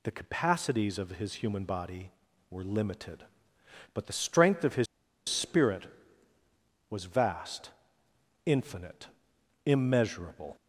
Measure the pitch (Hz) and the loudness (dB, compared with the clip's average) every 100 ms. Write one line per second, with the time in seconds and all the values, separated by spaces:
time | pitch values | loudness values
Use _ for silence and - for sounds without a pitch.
0 | - - - - 170 175 - 117 104 95 | -6 -8 -8 -2 2 2 2 0 0 -2
1 | 92 92 104 - 113 101 95 92 87 92 | -6 -6 -8 -4 -4 -4 -4 -4 -4 -10
2 | 95 _ _ _ _ 92 92 104 104 - | -14 _ _ _ _ -10 -2 0 0 -4
3 | - 80 - _ _ _ _ - - - | -12 -16 -20 _ _ _ _ -20 -10 -10
4 | - - - - 175 196 147 131 120 _ | -8 -6 0 6 6 6 0 0 -2 _
5 | _ _ - - - 175 123 95 - - | _ _ -4 -4 2 4 4 2 -10 -20
6 | - _ _ _ _ _ _ _ _ 104 | -20 _ _ _ _ _ _ _ _ -10
7 | 90 127 117 87 - - - _ _ _ | 0 2 2 0 -10 -12 -14 _ _ _
8 | _ _ _ _ - 139 - 92 87 - | _ _ _ _ 2 2 0 -12 -12 -16
9 | - _ _ _ _ _ - 139 127 127 | -20 _ _ _ _ _ 2 4 6 4
10 | 110 - 85 - 73 - | 2 -2 -12 -12 -14 -14